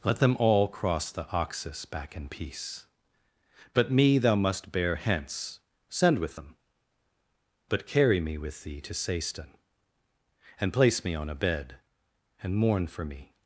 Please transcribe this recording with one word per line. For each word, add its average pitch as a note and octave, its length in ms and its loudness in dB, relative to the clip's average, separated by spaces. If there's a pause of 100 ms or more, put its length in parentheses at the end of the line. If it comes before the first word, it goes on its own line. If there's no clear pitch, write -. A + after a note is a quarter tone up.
Let A2+ 160 2
them B2+ 200 4
all G#2 300 6
cross E2+ 420 -2
the E2+ 200 -8
Oxus E2 540 -4
back D2 300 -10
in C#2+ 140 -10
peace. - 580 -12 (840)
But B2 180 2
me C#3 260 6
thou A#2 180 4
must G2 360 0
bear F2 240 0
hence, - 640 -4 (300)
send E3 300 2
with D#2+ 180 -6
them, C#2+ 200 -16 (1120)
But - 200 -4
carry B2 340 4
me D#2 160 -4
with D2+ 260 -10
thee D2 180 -10
to - 120 -12
Seistan, - 600 -6 (1040)
And F#2+ 100 0
place B2+ 320 4
me E2+ 120 -2
on D2+ 140 -6
a D2+ 60 -6
bed, C#2+ 420 -2 (640)
and F#2+ 140 -4
mourn G#2 320 2
for D#2+ 180 -8
me. C#2 280 -12 (120)